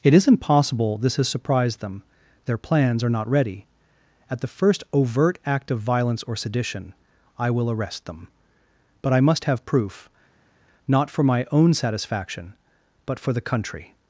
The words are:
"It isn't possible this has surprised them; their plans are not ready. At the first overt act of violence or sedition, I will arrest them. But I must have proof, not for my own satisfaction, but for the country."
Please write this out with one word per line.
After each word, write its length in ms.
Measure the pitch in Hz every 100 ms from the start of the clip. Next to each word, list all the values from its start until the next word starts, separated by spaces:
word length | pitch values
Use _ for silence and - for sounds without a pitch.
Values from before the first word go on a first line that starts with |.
"It 100 | 143
isn't 240 | 165 233 233
possible 600 | - 147 143 113 110 107
this 200 | 127 -
has 120 | 131
surprised 500 | 127 - 131 123 110
them; 240 | 104 98 _ _ _ _
their 120 | - 117
plans 460 | - 160 131 117
are 60 | 120
not 200 | 117 110
ready. 380 | 143 117 95 _ _ _ _ _ _ _
At 120 | 123
the 60 | 123
first 360 | - 196 190 -
overt 440 | 143 127 117 165 175
act 240 | - 139 -
of 100 | 120
violence 420 | 107 123 120 113
or 120 | -
sedition, 580 | 110 110 120 113 98 92 - _ _ _ -
I 140 | 120
will 180 | 120 117
arrest 360 | 113 101 -
them. 220 | - 82 82 _ _ _ _ _ _ _
But 120 | 131
I 60 | 131
must 260 | 143 160
have 200 | - 127
proof, 440 | - 139 101 - - _ _ _ _ _ _ _ -
not 220 | 135 143
for 140 | -
my 220 | 135 123 123
own 220 | 147 170
satisfaction, 800 | 160 123 107 - 104 90 - 87 - _ _ _ _
but 140 | - 131
for 140 | -
the 80 | 120
country." 540 | - 120 101 78 - _